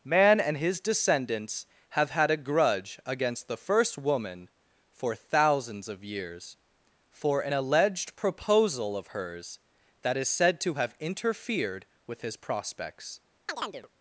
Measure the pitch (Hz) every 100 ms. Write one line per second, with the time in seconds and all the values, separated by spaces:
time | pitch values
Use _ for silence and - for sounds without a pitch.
0 | 131 170 202 214 151 147 165 190 214 214
1 | - 147 120 113 107 - - _ _ -
2 | 147 160 151 156 135 151 139 98 95 -
3 | - 131 127 120 - 117 - 214 233 -
4 | 139 135 104 90 90 _ _ _ _ _
5 | 123 110 _ 151 151 143 120 104 101 95
6 | 101 101 90 85 - - _ _ _ _
7 | _ - 147 143 - 143 135 151 202 185
8 | - - 202 - - 214 220 131 104 101
9 | - 104 90 85 - - _ _ _ _
10 | 123 131 131 - 180 170 180 139 120 _
11 | 156 190 233 220 - 214 107 95 - _
12 | - 117 117 - - 110 - - 82 -
13 | - - _ _ - 339 302 135 - _